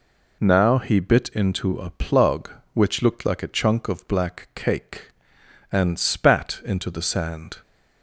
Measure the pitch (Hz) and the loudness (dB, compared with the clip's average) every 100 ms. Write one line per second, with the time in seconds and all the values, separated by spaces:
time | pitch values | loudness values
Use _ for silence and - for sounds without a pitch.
0 | _ _ _ _ 101 92 107 127 - 101 | _ _ _ _ 4 4 4 2 2 0
1 | 90 120 - 110 98 92 95 87 90 - | 4 2 2 0 0 0 -4 -4 -8 -10
2 | - 135 95 73 - - _ 117 104 - | 0 4 4 0 -8 -20 _ 0 0 2
3 | 120 - 107 - - - 113 113 - 90 | 0 0 -4 -4 -4 0 0 0 -2 -8
4 | - 95 90 - - - - 87 _ - | -2 -2 -2 -8 -20 -6 -4 -4 _ -20
5 | - _ _ _ _ _ _ 98 90 82 | -20 _ _ _ _ _ _ 0 0 0
6 | - - 143 92 - - - 95 - 82 | -6 0 2 2 -2 -12 -6 -6 -4 -6
7 | - 98 82 80 80 - _ _ _ _ | -4 -4 -6 -10 -14 -18 _ _ _ _